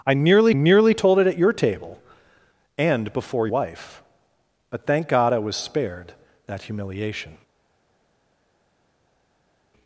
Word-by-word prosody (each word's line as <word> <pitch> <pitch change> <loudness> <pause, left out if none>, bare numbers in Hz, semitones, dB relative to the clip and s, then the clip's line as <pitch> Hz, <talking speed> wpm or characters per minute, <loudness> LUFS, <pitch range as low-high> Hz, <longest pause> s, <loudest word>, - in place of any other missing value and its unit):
I 135 - +3
nearly 195 +11 +5
nearly 195 +10 +5
told 195 -2 +3
it 190 - +4
at 185 - 0
your 195 +7 +3
table, - - -4 0.8
and 120 -9 -1
before 115 -4 -4
wife, 110 - -7 0.7
but - - -12
thank 150 +1 -1
God 125 -3 +2
I 120 - 0
was 105 -2 -6
spared 90 0 -7 0.3
that - - -12
humiliation. 105 0 -10
135 Hz, 115 wpm, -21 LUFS, -, 0.8 s, nearly